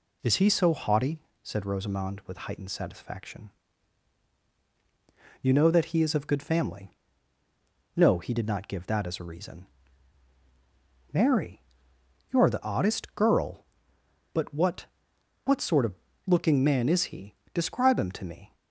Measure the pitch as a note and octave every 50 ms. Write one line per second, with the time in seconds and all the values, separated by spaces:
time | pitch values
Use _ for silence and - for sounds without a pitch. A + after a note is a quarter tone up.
0 | _ _ _ _ - A#2+ - - F#3+ G#3+ - - F#3 E3+ D#3 - - - G#2 A2
1 | A#2+ C#3 E3 D#3+ _ _ _ _ _ - - G#2+ G2 G2 G2 G2 G2 G2+ G2 G2
2 | F#2+ F#2+ G2 G2+ _ - F#2 - - - G2+ - F#2+ F#2 - - F#2+ F2+ - -
3 | - - - G2+ - - - - G#2 G#2 _ _ _ _ _ _ _ _ _ _
4 | _ _ _ _ _ _ _ _ _ _ _ _ _ _ _ _ _ _ _ _
5 | _ _ _ _ - - - _ - C3 C3 C#3 D3+ E3 E3 E3+ D#3 - - D#3+
6 | D#3+ D3+ - D3 C#3+ - D3 C#3 - - D#3+ E3+ D3 F#2 D#2+ - G2 - _ _
7 | _ _ _ _ _ _ _ _ _ _ _ _ _ _ _ _ _ _ _ E3+
8 | F3 C3 F#2+ F2 - - A#2 A2+ G#2+ G#2+ G#2 F#2+ G2 - G2+ F2 F2+ - A2 G#2+
9 | F#2+ F2+ F2 - F2 E2+ E2 E2+ - - E2 E2+ F2+ _ _ _ _ _ _ _
10 | _ _ _ _ _ _ _ _ _ _ _ _ _ _ _ _ _ _ _ _
11 | _ _ - D3+ A3 C#4+ C#4 G#3+ C#3 F#2 F#2 _ _ _ _ _ _ _ _ _
12 | _ _ _ _ _ _ - C4 G#3 B2+ G#2 - - G#2+ G2+ A2 D#3 G#3 A3 -
13 | - - _ - G#3 A#3 F3+ G2 D2 - F#2 - _ _ _ _ _ _ _ _
14 | _ _ _ _ _ _ _ E3+ D3+ - - D3 F3 - - - - _ _ _
15 | _ _ _ _ _ _ _ _ _ - C#4 C4+ - - E3+ C#3+ A#2+ G#2 F#2 _
16 | _ _ _ _ _ - F3+ E3+ - E3 D3 C3+ C3 D3 C#3+ B2+ A#2+ C3+ F3 F3+
17 | - - - - F#2+ G2+ _ _ _ _ _ - - - - - B3+ C4 B3+ F3
18 | G#2+ F2+ - - G2+ E2+ F2 - - - _ _ _ _